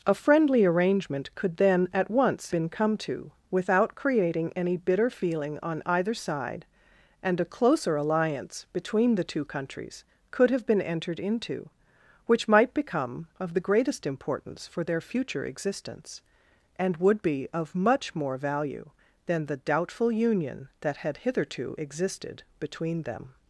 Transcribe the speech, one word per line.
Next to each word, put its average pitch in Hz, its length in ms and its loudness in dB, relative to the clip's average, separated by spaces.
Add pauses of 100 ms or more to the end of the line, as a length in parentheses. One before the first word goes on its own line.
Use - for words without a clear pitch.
A 202 80 6
friendly 285 500 6
arrangement 175 680 2
could 170 220 -4
then 185 360 6
at 190 160 0
once 226 440 0
been 165 180 0
come 214 280 0
to - 340 -8 (180)
without 185 460 2
creating 170 600 0
any 175 220 0
bitter' 185 320 2 (100)
feeling 151 440 -2
on 160 200 -4
either 185 300 0
side, 156 540 -6 (560)
and 180 160 0
a 170 60 0
closer 240 500 2
alliance 156 760 -2
between 220 440 2
the 180 80 0
two 147 200 -4
countries - 600 -10 (260)
could 247 220 4
have 254 160 -2
been 208 120 4
entered 165 400 -4
into, 190 500 -4 (580)
which 233 200 4
might 214 280 6
become 151 500 -4 (140)
of 170 160 -6
the 180 100 -2
greatest 247 400 0
importance - 640 -6
for 175 160 -8
their 165 180 -2
future 240 420 -4
existence - 760 -8 (540)
and 185 220 -2
would 202 260 4
be 143 280 0
of 165 220 -6
much 220 400 2
more 139 240 -2
value 143 540 -4 (340)
than 160 220 -2
the 147 100 -4
doubtful 170 540 0
Union 185 580 0 (120)
that 143 160 -2
had 147 200 -4
hitherto 156 600 -4
existed 156 680 -6 (160)
between 165 440 -4
them. 131 320 -10 (140)